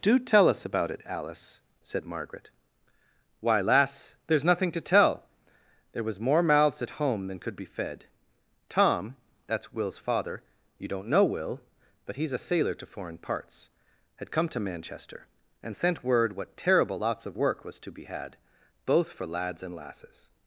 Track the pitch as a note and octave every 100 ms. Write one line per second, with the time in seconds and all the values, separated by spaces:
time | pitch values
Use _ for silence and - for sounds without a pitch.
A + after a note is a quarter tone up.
0 | G3+ B3+ B3+ G#3+ E3+ A2 G2 G2 E2+ -
1 | - F2+ D#2 E2+ - - _ _ - F#2+
2 | D#2+ E2 D2+ - - _ _ _ _ _
3 | _ _ _ _ A2+ G#2+ G2 C3 C#3 -
4 | - _ - D#3 D3+ F3 F3+ E3 - G3
5 | D#3 E2+ _ _ _ _ _ _ _ A#2
6 | A2 F#2+ A#2+ D#3 E3+ D3 D3+ - A#2+ -
7 | D3 G#2+ F#2+ F#2+ - G2 G2 - F2+ D2
8 | - _ _ _ _ _ _ - F#3 F#2+
9 | G#2 C3+ _ _ - G#2+ - A2+ G2+ -
10 | - A2+ F2 F#2 _ _ _ _ G2 F#2+
11 | G#2 E3 F3 F2 D#2+ C3+ _ _ _ _
12 | - - D3+ B2+ - F3 A2+ E2+ - -
13 | F2 E2 - G2+ - - - _ _ _
14 | _ - - D#3 E3+ - G2+ E2+ - D#2+
15 | - - - _ _ _ - G#2 F3 E3+
16 | B2+ A#2+ A2+ G2 F#2 - - F#3 A2 F#2+
17 | A2 A2+ G#2 F2+ C3+ - F#2 - - E2
18 | C#2 E2+ C#2 - _ _ _ _ - D3+
19 | E3 - F2 E2+ F2+ F2 F2+ F2 D2 -
20 | - - - _